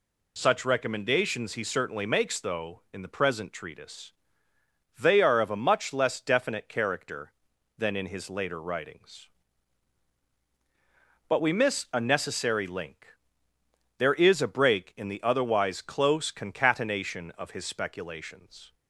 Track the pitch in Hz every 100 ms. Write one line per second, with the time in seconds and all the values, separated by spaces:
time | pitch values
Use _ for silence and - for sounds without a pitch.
0 | _ _ _ - 135 123 127 123 117 110
1 | 104 147 202 123 110 117 107 139 127 107
2 | 101 175 240 - 104 85 82 85 _ 101
3 | 90 - 139 113 95 - 90 73 71 -
4 | - _ _ _ _ _ _ _ _ -
5 | 147 202 170 117 104 104 139 214 - 135
6 | 131 - - 127 - 107 _ 120 104 90
7 | - 73 76 _ _ _ _ - 107 98
8 | 95 95 85 98 95 85 82 85 78 -
9 | - - - _ _ _ _ _ _ _
10 | _ _ _ _ _ _ _ _ _ _
11 | _ _ _ 156 160 185 277 - - 123
12 | 120 143 - - 123 110 95 90 78 _
13 | - _ _ _ _ _ _ _ _ _
14 | 131 143 175 175 120 127 135 101 - -
15 | 101 101 113 127 123 107 98 87 - -
16 | 139 156 - - 107 - 131 120 110 101
17 | 92 92 85 - 90 98 - - 90 -
18 | 85 80 - 78 87 - - _